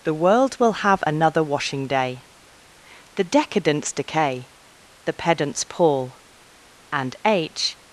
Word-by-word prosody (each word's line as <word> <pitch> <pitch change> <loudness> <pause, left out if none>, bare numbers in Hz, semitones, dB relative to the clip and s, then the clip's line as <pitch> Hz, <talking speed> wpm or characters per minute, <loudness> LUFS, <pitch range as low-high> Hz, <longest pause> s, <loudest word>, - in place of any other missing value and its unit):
The 160 - -1
world 215 +12 +3
will 230 -5 +3
have 195 -2 +3
another 160 +1 +2
washing 140 -2 -3
day; 130 -2 -2 0.9
The 195 - 0
decadents 180 - +1
decay; 140 -3 -2 0.5
the - - -2
pedants 155 -4 -1
pall; 135 -7 0 0.7
And 130 -2 -4
H. 195 -8 +1
155 Hz, 115 wpm, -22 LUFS, 140-190 Hz, 0.9 s, world